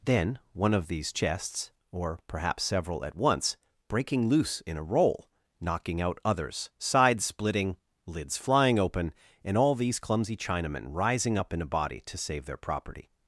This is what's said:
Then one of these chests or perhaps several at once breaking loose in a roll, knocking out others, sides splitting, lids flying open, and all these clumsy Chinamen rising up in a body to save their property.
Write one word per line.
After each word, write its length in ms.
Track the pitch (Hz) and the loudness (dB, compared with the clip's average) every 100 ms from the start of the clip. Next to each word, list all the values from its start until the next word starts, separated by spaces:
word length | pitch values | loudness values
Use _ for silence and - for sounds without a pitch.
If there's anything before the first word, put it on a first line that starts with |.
Then 360 | - 120 85 131 _ | 4 2 2 -2 _
one 200 | 87 104 | 0 2
of 140 | 104 80 | 2 0
these 260 | 82 73 | -4 -4
chests 580 | - 87 87 - - - _ _ | -2 0 0 -4 -8 -10 _ _
or 280 | 90 85 82 - | -6 -4 -6 -8
perhaps 360 | 78 85 - | -4 -2 -2
several 420 | - 95 85 82 | 0 -2 -2 -6
at 100 | 76 | -6
once 420 | 78 143 78 - - _ _ _ | 0 0 2 -2 -6 _ _ _
breaking 420 | 110 135 131 113 | -4 0 0 4
loose 320 | 151 - - | 2 2 -4
in 160 | - 78 | -6 -8
a 60 | |
roll, 440 | 78 127 156 - - _ _ _ | -2 2 2 0 -10 _ _ _
knocking 420 | 85 82 - 85 | -4 -2 -2 -2
out 160 | 87 - | -2 0
others, 460 | 107 90 73 - - _ | 0 0 -4 -8 -12 _
sides 460 | - 135 127 117 | 0 4 6 4
splitting, 520 | - - 107 101 95 90 _ _ | -2 0 0 2 0 -4 _ _
lids 320 | - 82 71 - | -10 -8 -6 -6
flying 420 | - 135 131 110 | 2 4 6 6
open, 340 | 92 92 82 - - _ | 4 0 -4 -6 -20 _
and 140 | 98 101 | 0 4
all 180 | 139 | 4
these 240 | 127 123 117 | 4 0 -2
clumsy 380 | - 113 107 110 | 0 0 0 -4
Chinamen 500 | - 87 82 71 60 | -4 -2 -2 -4 -6
rising 480 | 80 107 123 123 | -2 0 0 0
up 180 | 104 92 | 0 0
in 80 | 85 | -4
a 40 | |
body 360 | 76 80 73 60 | -2 -2 -2 -6
to 120 | - - | -12 -10
save 280 | - 76 | -6 -6
their 120 | 67 65 | -8 -10
property. 520 | - 73 - - - _ | -6 -6 -6 -16 -18 _